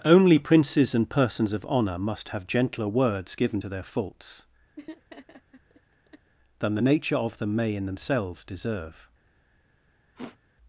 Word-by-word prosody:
Only 170 0 +8
Princes 145 -5 +4
and 115 -2 +2
Persons 115 -6 0
of 105 - -4
Honour 105 -10 -1
must 105 +2 -5
have 105 -5 -8
gentler 120 0 -1
Words 100 -5 -1
given 115 -5 -1
to 100 +1 -8
their 95 -1 -8
Faults, - - -8 2.1
than 105 -2 -2
the 105 - -1
nature 145 +2 +2
of 115 -2 -4
them 105 -2 -3
may 110 -2 -1
in 100 -1 -5
themselves 95 - -4
deserve. 95 -4 -9
110 Hz, 130 wpm, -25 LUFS, 100-130 Hz, 2.1 s, Only